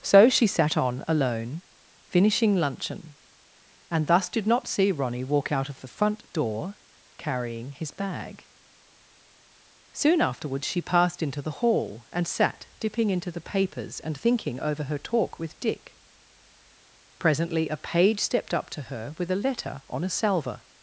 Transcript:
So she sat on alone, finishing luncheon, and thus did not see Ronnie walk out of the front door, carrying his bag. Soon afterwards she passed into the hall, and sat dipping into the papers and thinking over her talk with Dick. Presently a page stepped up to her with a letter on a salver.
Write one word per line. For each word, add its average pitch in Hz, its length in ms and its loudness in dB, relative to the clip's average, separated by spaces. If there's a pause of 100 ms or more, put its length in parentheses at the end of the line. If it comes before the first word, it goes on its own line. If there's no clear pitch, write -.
So 208 280 8
she 247 180 4
sat 156 300 2
on 131 300 -2
alone, 131 540 0 (460)
finishing 202 480 4
luncheon, 143 600 -4 (760)
and 156 180 0
thus 175 220 4
did 202 180 -2
not 233 200 2
see 202 240 2
Ronnie 127 320 -2
walk 139 280 0
out 135 180 0
of 135 120 -14
the 131 60 -14
front - 460 -2
door, 131 420 -2 (420)
carrying 123 560 -6
his 147 200 -8
bag. 147 560 -8 (1400)
Soon 311 300 2
afterwards 139 460 -2
she - 140 -2
passed 175 400 2
into 147 200 -4
the 143 180 -8
hall, 120 540 0
and 175 140 -2
sat - 400 -2 (120)
dipping 220 300 0
into 180 220 -2
the 165 100 -8
papers - 580 -2
and 156 180 -6
thinking 220 440 0
over 151 240 -2
her 143 140 -4
talk - 400 -2
with 165 200 -8
Dick. - 380 -4 (1200)
Presently 160 500 0
a 151 80 -4
page 190 460 2
stepped - 320 -2
up - 160 -4
to 147 140 -10
her 123 340 -8
with 170 120 -4
a 190 140 -2
letter - 460 -6
on - 140 -4
a 185 60 -2
salver. 170 520 -2 (220)